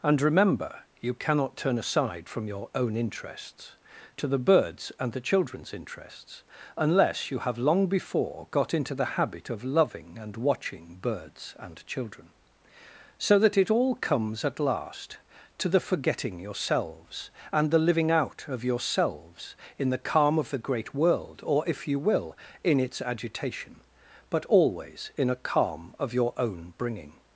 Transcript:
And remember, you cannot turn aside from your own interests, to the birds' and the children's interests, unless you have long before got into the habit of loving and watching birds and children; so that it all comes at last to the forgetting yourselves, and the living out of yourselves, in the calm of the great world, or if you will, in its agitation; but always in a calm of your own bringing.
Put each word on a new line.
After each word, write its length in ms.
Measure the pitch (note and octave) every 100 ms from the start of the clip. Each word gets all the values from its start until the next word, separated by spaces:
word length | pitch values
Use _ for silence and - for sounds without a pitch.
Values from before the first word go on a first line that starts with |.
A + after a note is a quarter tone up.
And 160 | D3+ D3
remember, 640 | D3 E3 G#3 B2 D2 - - _
you 140 | A#2+
cannot 420 | B2 - D3+ C3+
turn 220 | - C#3+ A#2+
aside 500 | - D#3+ B2 F2 F2
from 200 | B2 G#2+
your 240 | G2+ A2
own 220 | B2+ A#2+
interests, 800 | A2 A#2 - - - - - - - - - - -
to 100 | C#3
the 120 | C3+
birds' 520 | B2+ F#3 F2+ D#2+ - -
and 140 | B2+
the 80 | C3
children's 540 | - G3 D3+ D#2+ -
interests, 680 | G2+ D2+ - D#2 - - - _ - -
unless 540 | - D3+ F3+ C3 - -
you 100 | C3
have 200 | B2 A2+
long 260 | C3 F3+
before 640 | F#3+ F#3 - E3 F#2 D#2+ E2
got 240 | D3 C3
into 220 | D#3+ C3+
the 180 | C3+ B2
habit 380 | - C#3 F2 -
of 120 | G#2+
loving 540 | B2 D3+ D3+ E2+ E2 G2
and 200 | G#2+ G#2+
watching 580 | B2+ - - F2+ E2
birds 600 | F2+ A#2+ F2+ D#2 - - -
and 260 | F#2 D#2+
children; 460 | - - A#2 - - _ _ _ _ - - - - _
so 180 | - G3+
that 220 | G#3 G3+
it 100 | F#3
all 240 | A3 C4
comes 500 | - - C3 A2 A2
at 160 | C#3+ C3
last 600 | C#3+ F#2 D2 - - - _ - - -
to 100 | F3
the 100 | F3
forgetting 600 | - F3 C#3+ B2+ A2+ F2+
yourselves, 880 | G2 G2+ - D3 E2+ E2 - - - - -
and 180 | D#3 D#3
the 80 | D#3+
living 320 | E3 E3 D#3+
out 360 | E3 C3+ - -
of 160 | B2+
yourselves, 920 | B2 A#2+ - - D3+ D#2 E2 E2+ - - - -
in 140 | C3
the 100 | B2+
calm 380 | - D#3+ D3 D#3+
of 100 | C#3
the 80 | C3
great 380 | B2+ A#2+ A2
world, 460 | C#3 E3+ C3 D#2+ D#2
or 200 | D#3+ D3 E3
if 180 | - -
you 120 | C#3
will, 360 | E3 F3+ E2+ - - -
in 160 | F3+ C#3
its 240 | B2+ -
agitation; 800 | B2 A#2+ A#2 - C3 - - - _ _ - - _
but 160 | E3 -
always 640 | G3 D3 F2 D#2+ D#2 -
in 140 | - B2+
a 60 |
calm 600 | B2+ - D#3+ G#2 D#2+ E2+ -
of 120 | C3+
your 220 | B2 B2 -
own 360 | A#2+ F2 E2+
bringing. 460 | - A#2+ G#2+ D2+ - _